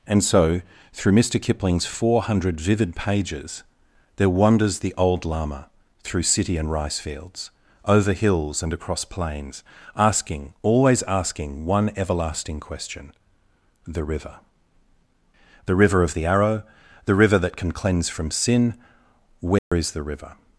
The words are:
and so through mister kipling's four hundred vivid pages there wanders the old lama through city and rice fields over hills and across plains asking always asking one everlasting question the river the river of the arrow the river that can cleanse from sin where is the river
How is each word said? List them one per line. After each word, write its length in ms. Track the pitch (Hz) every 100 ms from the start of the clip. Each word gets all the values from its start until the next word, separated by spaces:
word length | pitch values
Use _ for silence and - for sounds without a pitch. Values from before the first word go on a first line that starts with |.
and 180 | - 104
so 380 | - 101 80 87 - - _
through 200 | - 107
mister 260 | 101 120 120
kipling's 460 | - - 95 87
four 380 | - - 113 117
hundred 360 | 107 104 92 80
vivid 360 | 82 107 98
pages 680 | - - 101 92 73 - - - _ _ _ _
there 140 | - 98
wanders 500 | 90 104 113 107 92
the 140 | 98 -
old 280 | 92 90
lama 440 | 82 80 76 69 - _ _ _
through 200 | - 92
city 340 | 82 - 101 82
and 140 | 78
rice 280 | 78 73 -
fields 520 | 78 73 85 - - _ _ _
over 280 | - 104 101
hills 500 | 92 107 87 76 73
and 100 | 85
across 320 | 82 - 87
plains 580 | - - 82 73 69 - _ - -
asking 580 | - 107 101 - 73 71 _
always 400 | 104 120 131 127
asking 640 | - 98 90 - 76 71
one 260 | 80 101 104
everlasting 640 | 101 95 87 80 76 - 76
question 520 | - 78 - 90 76 _ _ _ _ _ _ _
the 180 | - 80
river 380 | 76 78 - - _ _ _ _ _ _ _ _ _ _ _ - -
the 100 | 92
river 260 | 101 95
of 120 | 85
the 120 | 80 80
arrow 380 | 98 107 110 - - _ - -
the 100 | 98
river 220 | 107 98
that 180 | 87 -
can 160 | 90
cleanse 360 | - 101 90 82
from 240 | - 80
sin 440 | - - 120 120 110 _ _ _ _ _ _
where 360 | 87 98 _ 87
is 160 | 78
the 100 | 78
river 380 | 73 73 - - _